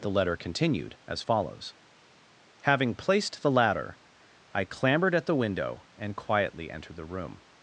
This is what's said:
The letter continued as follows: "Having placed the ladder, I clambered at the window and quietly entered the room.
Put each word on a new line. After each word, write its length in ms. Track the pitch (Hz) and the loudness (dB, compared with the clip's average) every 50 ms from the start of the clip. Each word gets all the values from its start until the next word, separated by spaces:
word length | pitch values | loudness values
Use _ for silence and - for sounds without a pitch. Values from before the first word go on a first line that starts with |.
The 80 | - 104 | -4 0
letter 260 | 95 98 92 87 85 | 2 2 2 2 -2
continued 600 | - - 82 82 - 160 170 135 82 57 53 - - - | -4 -6 -8 -2 0 0 0 0 0 -4 -8 -14 -18 -10
as 140 | - 82 82 | -10 -10 -8
follows: 560 | - - 117 107 90 62 - - - - - - _ _ _ - _ _ _ _ _ _ _ _ _ _ _ - - | 0 0 0 2 0 -2 -8 -12 -16 -16 -18 -20 _ _ _ -20 _ _ _ _ _ _ _ _ _ _ _ -2 2
"Having 320 | 143 139 127 135 120 104 | 2 4 4 4 0 0
placed 480 | - - - 190 208 202 - - - - | 0 0 2 2 2 2 -2 -8 0 0
the 80 | 147 | 4
ladder, 460 | 131 123 117 107 92 78 58 - - - - - _ - - - - - - - - | 6 6 6 6 4 0 -4 -8 -12 -18 -20 -20 _ -20 -20 -20 -20 -20 -20 -6 -4
I 120 | 101 98 | -4 -4
clambered 480 | - - - - 131 139 156 185 190 170 | -4 -4 0 2 2 4 4 2 2 2
at 140 | 165 160 | 2 2
the 80 | - 170 | 2 0
window 480 | 135 120 107 95 85 69 60 60 - - _ - | 2 2 0 0 -2 -4 -4 -6 -10 -14 _ -12
and 180 | - 107 104 104 | -8 -8 -6 -6
quietly 560 | - - - 107 104 98 - - 82 82 - | -8 -2 2 2 2 2 2 -2 -8 -10 -10
entered 260 | - 80 - - 85 | -10 -12 -12 -12 -12
the 80 | 82 80 | -12 -10
room. 360 | 78 90 95 85 65 50 - - - - _ | -8 -8 -8 -8 -8 -10 -14 -20 -20 -20 _